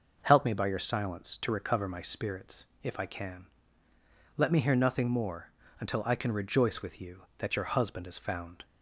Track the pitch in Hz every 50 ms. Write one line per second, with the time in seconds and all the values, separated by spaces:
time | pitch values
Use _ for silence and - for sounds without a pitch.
0 | _ _ _ _ - - 143 139 - 123 107 101 98 98 95 92 - - - 104
1 | 104 95 87 - - - - - - - 113 98 - - 120 107 101 95 90 85
2 | 82 - - - - 104 95 92 - - - - - _ _ _ - 127 - -
3 | 101 - - - 101 92 92 92 92 - _ _ _ _ _ _ _ _ _ _
4 | _ _ _ _ - _ _ - 147 131 165 160 110 143 135 123 127 127 - -
5 | 123 120 123 120 110 95 87 85 - - _ _ - - - - 113 - - 110
6 | 104 117 123 - - 123 107 104 98 101 - 135 123 110 - - - 90 - -
7 | 92 90 90 95 - _ _ - - 104 - - 95 - - 131 117 101 - 92
8 | 87 90 - - - - 92 87 85 85 87 _ - _ _ _